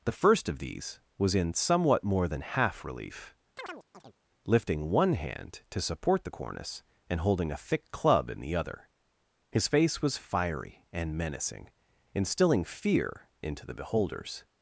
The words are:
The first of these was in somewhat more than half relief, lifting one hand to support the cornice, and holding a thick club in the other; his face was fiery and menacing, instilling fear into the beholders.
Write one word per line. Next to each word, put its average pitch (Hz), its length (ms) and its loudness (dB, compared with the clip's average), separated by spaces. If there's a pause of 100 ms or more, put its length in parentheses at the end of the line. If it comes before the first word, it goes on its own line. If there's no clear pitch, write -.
The 117 80 0
first - 380 4
of 73 80 -4
these - 420 -10 (200)
was 95 160 4
in 85 180 2
somewhat 170 500 4
more 95 240 2
than 76 140 -4
half - 420 -2
relief, 62 520 -12 (1120)
lifting 80 440 2
one 165 220 4
hand 76 560 -6
to 95 120 -4
support - 440 0
the - 60 -8
cornice, - 560 -10 (260)
and 87 100 0
holding 87 300 2
a 73 60 -4
thick - 340 -6
club 80 400 2
in 52 100 -8
the 71 140 -4
other; - 340 -4 (600)
his - 160 0
face 156 340 2
was - 220 -2
fiery 85 680 -4
and 80 260 -2
menacing, 73 540 -6 (420)
instilling 104 500 2
fear - 640 -2 (140)
into 76 240 -6
the 62 80 -10
beholders. 73 720 -4 (180)